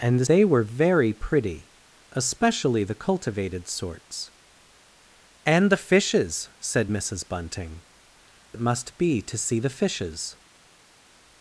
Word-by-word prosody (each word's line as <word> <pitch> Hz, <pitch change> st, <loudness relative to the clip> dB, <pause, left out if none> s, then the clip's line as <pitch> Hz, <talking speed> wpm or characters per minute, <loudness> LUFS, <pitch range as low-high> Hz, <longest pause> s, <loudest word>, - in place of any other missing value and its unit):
And 120 Hz, +1 st, +3 dB
the 130 Hz, -, +2 dB
They 170 Hz, +8 st, +7 dB
were 135 Hz, -, +4 dB
very 125 Hz, +1 st, +3 dB
pretty 105 Hz, -, -2 dB, 0.5 s
especially 130 Hz, -, +1 dB
the 110 Hz, +2 st, -4 dB
cultivated 100 Hz, -, -4 dB
sorts... 85 Hz, -4 st, -7 dB, 1.1 s
"And 170 Hz, +6 st, +5 dB
the 195 Hz, -, +7 dB
fishes," 185 Hz, -, +2 dB
said 110 Hz, -4 st, -1 dB
Missus 100 Hz, -3 st, -3 dB
Bunting. 85 Hz, -1 st, -9 dB, 0.7 s
"It 110 Hz, -, -15 dB
must 120 Hz, 0 st, -2 dB
be 165 Hz, -, +1 dB
to 115 Hz, -, -9 dB
see 115 Hz, +2 st, 0 dB
the 140 Hz, +5 st, -1 dB
fishes!" 100 Hz, -, -4 dB
120 Hz, 120 wpm, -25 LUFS, 95-155 Hz, 1.1 s, They